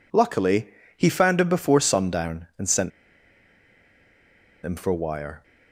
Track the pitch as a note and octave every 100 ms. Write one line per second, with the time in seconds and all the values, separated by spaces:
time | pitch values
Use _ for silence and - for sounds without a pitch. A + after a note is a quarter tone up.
0 | _ G#3 A3+ - F#2 G2+ - _ - _
1 | F3 - F#3 F3+ F3 F3+ - C#3+ - G2+
2 | F#2+ E2+ E2 E2 E2+ - G2 - F2+ _
3 | _ _ _ _ _ _ _ _ _ _
4 | _ _ _ _ _ _ E2+ E2 F#2+ F2
5 | D#2+ D2+ D2 D#2 _ _ _